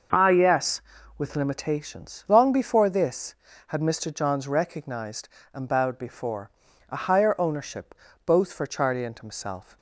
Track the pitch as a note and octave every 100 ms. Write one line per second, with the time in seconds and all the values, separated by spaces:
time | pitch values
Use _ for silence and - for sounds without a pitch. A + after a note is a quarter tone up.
0 | _ F3+ F#3+ F3+ F3+ D#3+ - - _ -
1 | - - C#3+ D3 C#3 C3+ - D3 - F#2+
2 | G2 - - G#3+ C4+ C4+ - A3+ G#3 F#3
3 | D3+ - - _ _ - _ D#3 D#3 D#3+
4 | D#3+ D3 D3 C#3+ C3+ D3 F3+ D#3+ C#3 A#2+
5 | A2 A2 - - _ C#3 C3 C3 C3 B2
6 | A#2+ - A#2+ G#2 G2+ _ _ _ _ C#3+
7 | - F#3 G#3+ - F3 D3 - G#2 - -
8 | - _ - E3+ F#3+ - C#3+ - C3+ B2+
9 | A#2+ A2+ A2 - G2+ F#2 - _